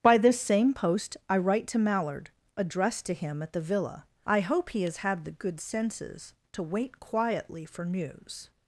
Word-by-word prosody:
"By 235 -1 +11
this 245 +2 +7
same 245 +2 +5
post 195 -6 0
I 190 - +4
write 195 +4 +2
to 235 - 0
Mallard, 195 -9 0 0.2
addressed 195 +3 0
to 180 - 0
him 150 -3 -5
at 160 - -10
the 175 - -2
villa. 170 -3 -2 0.2
I 210 0 +5
hope 320 - 0
he 215 -6 -1
has 170 -1 -2
had 195 -5 -1
the - - -8
good 170 0 -6
senses 220 +5 -5 0.2
to 190 - -4
wait 210 +10 -4
quietly 215 -8 -2
for 175 +2 -9
news. 175 -5 -6
195 Hz, 185 wpm, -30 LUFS, 170-225 Hz, 0.2 s, By